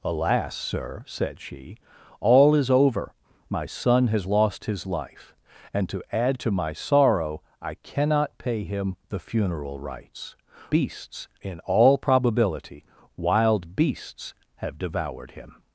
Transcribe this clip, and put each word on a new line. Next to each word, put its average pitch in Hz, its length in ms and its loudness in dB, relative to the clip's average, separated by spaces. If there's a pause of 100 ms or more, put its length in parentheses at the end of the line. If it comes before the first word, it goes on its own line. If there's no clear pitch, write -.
"Alas! 85 520 -2
sir," 65 500 -8
said 73 340 -6
she, 71 380 -14 (420)
"all 139 360 6
is 135 160 2
over, 127 420 2 (360)
my 80 180 -4
son 123 400 2
has 107 180 0
lost 104 400 0
his 101 220 -4
life, 80 480 -8 (400)
and 170 140 0
to 95 120 -6 (100)
add 123 280 0
to 117 120 0
my 82 220 -2
sorrow, 95 680 2 (200)
I 80 140 -6
cannot 147 600 -2
pay 113 260 -4
him 98 320 -4 (140)
the 101 100 -6
funeral 80 600 -2
rites; - 560 -12 (360)
beasts, - 560 -2 (140)
in 87 200 -8
all 117 380 6
probability, 113 880 0 (340)
wild 92 580 2
beasts - 560 -4 (240)
have 73 220 -6
devoured 78 540 -4
him." - 300 -18 (120)